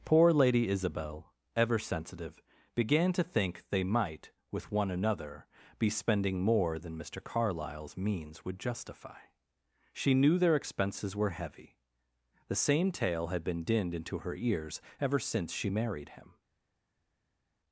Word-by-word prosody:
Poor 165 +2 +8
Lady 125 -5 +5
Isabel, 80 -6 -3 0.2
ever 115 -1 +4
sensitive, 85 -3 -6 0.3
began 150 +10 +4
to 180 - +2
think 100 - -2
they 95 -2 +1
might, 95 -5 -1 0.2
with - - -7
one 105 -2 +1
another, 90 -6 -2 0.3
be 110 - +3
spending 100 -3 +1
more 95 -6 +3
than 80 0 -9
Mister 85 +3 -8
Carlyle's 75 -10 -3
means 90 -5 -4
would 95 0 -6
justify; 120 +2 -7 0.7
she 135 - +3
knew 145 +7 +6
their 170 -3 +6
expenses 100 -6 -2
were 105 -4 0
heavy. - - -10 0.7
The - - -2
same 165 +7 +4
tale 85 - -1
had 85 -1 -3
been 85 -1 -2
dinned 95 -1 +1
into 80 -1 -4
her - - -5
ears 85 -11 -2 0.2
ever 140 0 +2
since 95 -8 -2
she 100 - -1
married 100 -7 -2
him. - - -20
100 Hz, 140 wpm, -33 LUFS, 85-120 Hz, 0.7 s, Poor